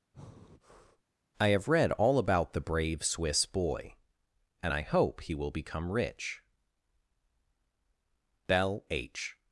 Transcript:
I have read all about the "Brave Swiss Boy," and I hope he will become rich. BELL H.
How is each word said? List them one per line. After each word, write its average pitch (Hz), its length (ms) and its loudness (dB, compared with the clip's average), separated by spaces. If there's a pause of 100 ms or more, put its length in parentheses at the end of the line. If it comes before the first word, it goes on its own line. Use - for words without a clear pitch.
(1400)
I 107 120 2
have - 180 2
read 151 240 4
all 131 260 4
about 92 360 2
the 80 80 -2
"Brave 80 420 -2
Swiss 78 420 0
Boy," 82 500 -4 (680)
and 78 100 0
I 73 100 0
hope 131 400 0
he - 120 -6
will 71 160 -4
become 80 420 -6
rich. - 520 -4 (2000)
BELL 95 440 2
H. - 440 -6 (160)